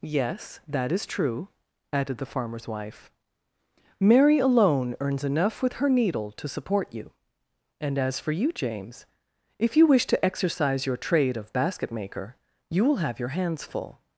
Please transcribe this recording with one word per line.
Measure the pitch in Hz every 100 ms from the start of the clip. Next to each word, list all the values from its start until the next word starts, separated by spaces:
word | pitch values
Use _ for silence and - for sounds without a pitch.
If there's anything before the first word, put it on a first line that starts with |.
"Yes, | 160 147 120 196 - - -
that | 139 127
is | 190
true," | - - 147 117 190 _ _ _ _
added | 143 135 120
the |
farmer's | 135 135 117 117 -
wife. | 107 104 - - _ _ _ _ _ _ _ _ _
"Mary | 196 247 294 302
alone | 269 247 196 139 123 -
earns | 139 139
enough | 143 143 196 -
with | 254
her | - 277
needle | 254 220 120 104
to | - 151
support | - - 202 -
you; | 113 - _ _ _ _ _ _ _
and | 147 139
as | 131 127
for | -
you, | 156 277
James, | - 120 107 101 - - _ _ _ _ _
if | 233 302
you |
wish | 320 262 -
to | -
exercise | 185 - 175 - 143 135
your | 135
trade | 123 - 170 131
of | 117 107
basket | 127 156 - -
maker, | 113 98 92 98 - _ _ _
you | 170
will | 247 254
have | 147 113
your | 123
hands | 151 180 165
full. | - - - - _